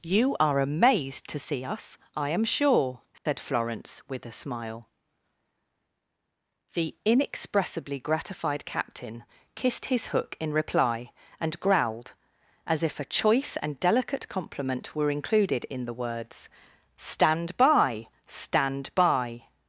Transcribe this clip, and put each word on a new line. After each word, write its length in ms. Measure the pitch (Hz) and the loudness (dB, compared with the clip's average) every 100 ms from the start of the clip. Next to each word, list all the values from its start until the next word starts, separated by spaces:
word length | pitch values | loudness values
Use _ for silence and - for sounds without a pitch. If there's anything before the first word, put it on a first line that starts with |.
"You 320 | 165 196 262 - | 2 2 2 2
are 180 | 151 139 | 2 2
amazed 680 | 139 151 240 226 135 127 - | 0 4 4 4 -2 -8 -6
to 100 | 147 | -6
see 260 | - 131 | -2 -4
us, 360 | 131 202 - - _ - | -4 -6 -8 -12 _ -4
I 140 | 147 | 0
am 120 | 175 | 0
sure," 580 | 226 - 285 208 131 131 _ | 0 2 4 4 2 -4 _
said 260 | - - - | -6 -4 -4
Florence, 600 | - 127 117 113 - - - | -2 0 0 -4 -8 -14 -8
with 180 | 127 | -10
a 60 | 120 | -6
smile. 580 | - 147 120 113 113 117 _ _ _ _ _ _ _ _ _ _ _ _ _ _ _ _ _ _ | -8 -6 -6 -6 -8 -14 _ _ _ _ _ _ _ _ _ _ _ _ _ _ _ _ _ _
The 220 | - 165 - | -4 -4 -2
inexpressibly 960 | 214 240 - - - 202 180 - 143 139 | 2 2 2 -4 -2 0 0 -6 -6 -6
gratified 680 | 151 156 - 190 156 147 | -2 -2 -2 -4 -2 -2
Captain 600 | - 165 - - 117 117 - _ _ | -4 -6 -6 -8 -10 -10 -14 _ _
kissed 320 | - 254 - | -2 -2 -2
his 220 | - 247 - | -2 -2 0
hook 300 | 131 - - | -2 -2 -6
in 140 | 160 | -2
reply, 580 | 151 156 170 123 117 120 _ - - | -2 0 2 2 0 -8 _ -20 -6
and 200 | 160 - | -4 -2
growled, 560 | 196 180 117 113 123 - _ _ _ _ | 2 2 2 -4 -12 -20 _ _ _ _
as 160 | - 160 | -2 0
if 180 | 156 - | 0 -2
a 60 | |
choice 520 | 135 - 214 240 - - | -4 2 4 4 2 -2
and 220 | 151 143 | -4 0
delicate 480 | 180 233 - 269 - | 2 2 0 -6 -4
compliment 680 | 190 160 - 131 127 - | -6 -6 -4 -2 -2 -4
were 160 | 151 147 | -2 0
included 540 | 147 - 220 202 127 | 0 2 2 2 0
in 200 | - 127 | -2 -6
the 80 | 123 | -6
words, 560 | 120 120 117 113 - - - - _ _ _ | -4 -4 -4 -8 -8 -10 -14 -20 _ _ _
"Stand 640 | - - 160 160 170 - | -4 4 4 4 -2 2
by! 500 | 269 277 143 113 117 _ _ | 4 6 2 -2 -10 _ _
Stand 680 | - - 156 135 135 135 - | -6 0 2 2 -2 -2 2
by!" 540 | 175 135 123 120 _ _ | 4 4 -2 -8 _ _